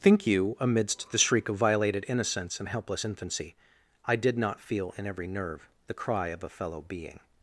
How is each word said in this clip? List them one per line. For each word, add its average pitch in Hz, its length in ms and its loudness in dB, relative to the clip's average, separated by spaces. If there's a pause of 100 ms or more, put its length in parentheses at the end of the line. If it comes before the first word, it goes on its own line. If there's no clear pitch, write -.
Think 202 260 8
you, 98 360 4
amidst 113 500 0
the 117 60 -2
shriek - 320 4
of 104 80 -2
violated 104 500 2
innocence 104 540 -4
and 98 80 -8
helpless 104 340 -6
infancy, 92 540 -8 (480)
I 120 100 2
did 120 220 0
not 110 240 -2
feel 98 360 -4
in 101 80 -8
every 92 220 -8
nerve 92 400 -8 (200)
the - 60 -10
cry 98 360 -2
of 85 120 -8
a - 60 -8
fellow 82 400 -8
being? 87 320 -12 (240)